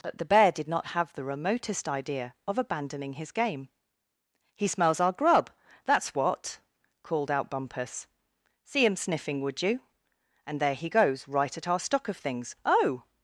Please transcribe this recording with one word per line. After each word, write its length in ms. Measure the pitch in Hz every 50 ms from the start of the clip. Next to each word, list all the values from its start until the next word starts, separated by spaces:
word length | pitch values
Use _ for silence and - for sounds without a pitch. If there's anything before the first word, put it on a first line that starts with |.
| -
But 140 | 90 -
the 80 | - 165
bear 260 | 151 202 214 214 180
did 160 | - - 147
not 200 | 151 165 - -
have 260 | - - 175 170 - _
the 100 | 147 131
remotest 640 | 135 139 143 156 185 226 240 - - 190 - -
idea 460 | 156 139 139 135 - 143 131 123 123 _ _ _
of 100 | - 202
abandoning 560 | 233 - _ 175 151 143 139 - 139 139 139 135
his 180 | 139 156 -
game. 380 | - 220 233 226 160 135 139 - _ _ _ _ _ _ _ _ _ _ _ _ _ _ _ _ _
"He 120 | _ 202
smells 340 | 196 - - 175 160 160 -
our 120 | 180 185
grub, 380 | 180 - 285 339 320 180 127 - _ _ _ _ - _ _
that's 300 | - - - - - -
what!" 460 | 139 135 175 - - - - - - _ _ _ _ _ _ _ _
called 280 | _ - 170 151 143 135
out 200 | 143 139 - -
Bumpus. 580 | 147 135 135 127 - 131 123 - - - - _ _ _ _ _ _ _ _ _ _ _ _
"See 220 | - - 285 240
him 100 | 220 190
sniffing, 460 | - - 196 170 147 - - 143 139
would 200 | 139 139 135 -
you? 200 | 175 190 240 262 _ _ _ _ _ _ _ _ _ _ _ _ _
And 160 | - 151 143
there 120 | 147 143 139
he 160 | - 160 165
goes, 380 | - 226 208 143 135 135 -
right 280 | 139 139 139 143 139 -
at 100 | 165 -
our 120 | 175 175 180
stock 280 | - - - 269 -
of 100 | - 190
things. 380 | - - 143 127 123 123 - - _ _
Oh! 400 | 277 349 466 392 165 131 127 _ _ _ _